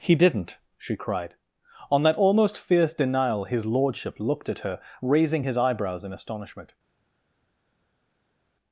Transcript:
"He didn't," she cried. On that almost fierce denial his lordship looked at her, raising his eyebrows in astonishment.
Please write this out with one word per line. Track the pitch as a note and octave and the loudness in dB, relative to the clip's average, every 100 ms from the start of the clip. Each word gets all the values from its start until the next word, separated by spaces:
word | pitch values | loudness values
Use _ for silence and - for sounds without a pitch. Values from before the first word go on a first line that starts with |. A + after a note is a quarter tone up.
"He | - | 2
didn't," | D#3 F3 B2 E2+ - _ _ | 4 4 2 -6 -14 _ _
she | - | -8
cried. | G#2+ - F#2+ F2 _ _ _ _ - - | -6 -4 -6 -6 _ _ _ _ -20 -2
On | C#3+ | 2
that | D#3 | 2
almost | D#3 G3 G#3 G#3+ - | 4 4 4 2 -2
fierce | - F3 D#3+ | 2 2 2
denial | - C3 C3 C3 G#2+ | 0 0 0 0 -2
his | F#2+ B2 | -2 -2
lordship | G#2+ B2 C#3 - G2+ - | 0 0 0 -2 -10 -6
looked | A2 D3 - | -4 -4 -4
at | G#2 | -6
her, | G2+ F2+ - - | -6 -8 -12 -8
raising | B2+ D3+ D#3+ D3+ | 0 2 2 0
his | C3 A#2+ | -2 0
eyebrows | B2+ A2 G2 F2+ | 0 0 -4 -6
in | F#2+ | -10
astonishment. | F#2+ - G#2+ G2+ - E2 _ _ _ _ _ _ _ _ _ _ _ _ _ _ _ _ _ _ _ _ | -12 -10 -10 -10 -16 -18 _ _ _ _ _ _ _ _ _ _ _ _ _ _ _ _ _ _ _ _